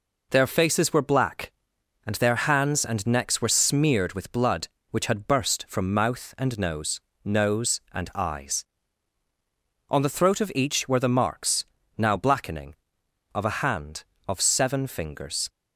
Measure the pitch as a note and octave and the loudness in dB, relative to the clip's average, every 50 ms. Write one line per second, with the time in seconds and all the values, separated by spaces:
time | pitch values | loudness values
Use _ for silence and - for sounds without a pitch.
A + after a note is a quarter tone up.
0 | _ _ _ _ _ _ - C3+ C3 A#2+ - - E3 D#3+ - - E3 - - D#3 | _ _ _ _ _ _ 2 2 2 4 2 2 2 2 2 2 0 2 2 0
1 | C3+ - C#3+ C3+ A#2 E2+ - - - - _ _ _ _ _ _ _ _ _ _ | 2 4 2 2 2 2 -2 -10 -14 -14 _ _ _ _ _ _ _ _ _ _
2 | _ G#2+ G#2+ - B2+ A#2+ A#2+ A2+ - D3+ D3 C#3 C#3 C#3+ D3 C#3+ - - A2+ G#2+ | _ -8 -2 2 2 2 2 2 2 2 2 2 2 2 0 0 0 -2 -2 -2
3 | - A#2 A#2+ B2+ - - - - - A2 - - - - C#3 C#3+ D3+ D#3 C3 G#2 | 0 0 0 0 0 -2 -2 -2 0 2 2 4 2 2 2 2 4 4 4 2
4 | F#2 E2+ - F#2+ - - - A#2 B2 A#2+ F#2 E2 - - _ _ _ _ - A2+ | 2 0 -4 -6 -10 -4 -2 0 2 2 0 -2 -6 -12 _ _ _ _ -4 -4
5 | - - A2+ G#2 G#2 - C#3 C3 G#2 - - - - _ - G#2+ F#2+ F#2 G2+ G#2 | 0 0 -2 -4 0 0 0 2 2 -2 -4 -4 -6 _ -4 -2 0 2 2 2
6 | G#2+ A#2+ B2+ - - - - - C3 C3 A#2+ G2+ G2 E2+ D#2 D2+ D#2 - - - | 2 0 0 -4 -10 -16 -8 -4 -4 -4 -2 0 -2 -2 -2 -4 -4 -6 -6 -6
7 | _ _ _ _ _ G2 G#2 G#2+ G#2 G#2 G#2 A2 A#2+ - - - _ _ - F#2 | _ _ _ _ _ 0 2 2 2 2 2 0 0 -2 -4 -4 _ _ -6 -6
8 | F2 - - G2 F#2+ E2 D2+ C#2+ C#2 C#2 - - - _ _ _ _ _ _ _ | -6 -6 -4 -4 -4 -4 -4 -8 -8 -6 -6 -6 -6 _ _ _ _ _ _ _
9 | _ _ _ _ _ _ _ _ _ _ _ _ _ _ _ _ _ _ D3+ C#3+ | _ _ _ _ _ _ _ _ _ _ _ _ _ _ _ _ _ _ 0 0
10 | C#3 C#3+ - - F3 F#3+ G3 - A3 F#3 - C3+ B2+ D3 - - - - C3 B2+ | 2 0 0 2 2 2 4 2 -2 -2 0 -2 0 0 0 -4 0 2 0 2
11 | B2+ B2 B2 B2+ A#2 E2 - _ - - - - - _ _ _ _ _ _ - | 2 2 2 2 2 0 -2 _ -2 -2 -2 -2 -4 _ _ _ _ _ _ 0
12 | A2 A2 G2+ F#2 - C3+ C#3 B2 - - E2 D2+ C#2 C#2+ D2 _ _ _ _ _ | 2 2 2 2 2 0 0 0 -2 -10 -10 -10 -10 -14 -18 _ _ _ _ _
13 | _ _ _ _ _ _ _ G2+ G2+ G#2+ - - - C#3 A2+ E2 D2 D2+ D#2 - | _ _ _ _ _ _ _ -2 -2 -2 -2 0 -2 -2 -2 -2 -6 -10 -14 -14
14 | - _ _ _ _ - G2 - - - - - C3+ C3 C#3 C3+ C3+ B2+ - - | -16 _ _ _ _ -6 -4 0 0 0 2 2 2 2 0 -2 -4 -4 -4 -6
15 | E2 D2+ D2 - C#2+ C#2+ - - - - _ _ _ _ _ | -6 -6 -8 -10 -10 -8 -6 -6 -6 -6 _ _ _ _ _